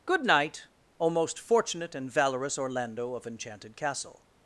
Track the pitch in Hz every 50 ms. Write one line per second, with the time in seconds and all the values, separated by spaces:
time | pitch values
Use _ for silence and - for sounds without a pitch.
0 | _ - 359 359 269 208 165 143 147 156 - - - _ _ _ _ _ _ _
1 | 170 165 170 165 165 151 - - - - 226 226 208 - - 170 170 165 - 139
2 | 131 131 113 151 139 139 131 127 135 143 - 151 135 131 127 127 123 113 110 117
3 | 123 123 127 117 - 117 117 107 - 120 107 101 - 110 110 - 151 143 135 -
4 | - - - - _ _ _ _ _